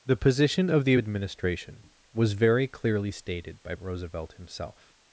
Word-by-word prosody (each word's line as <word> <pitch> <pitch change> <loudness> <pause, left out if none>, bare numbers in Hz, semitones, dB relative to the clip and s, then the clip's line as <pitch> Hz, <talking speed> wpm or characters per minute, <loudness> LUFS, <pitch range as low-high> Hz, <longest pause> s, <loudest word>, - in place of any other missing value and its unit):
The 130 0 +2
position 150 +8 +3
of 155 -3 +4
the 135 -1 +5
administration 100 -7 -2 0.2
was 115 -2 +2
very 115 +5 +4
clearly 105 -5 -2
stated 90 -3 -10
by - - -7
Roosevelt 90 -3 -9
himself. 90 -2 -14
110 Hz, 140 wpm, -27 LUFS, 90-130 Hz, 0.2 s, the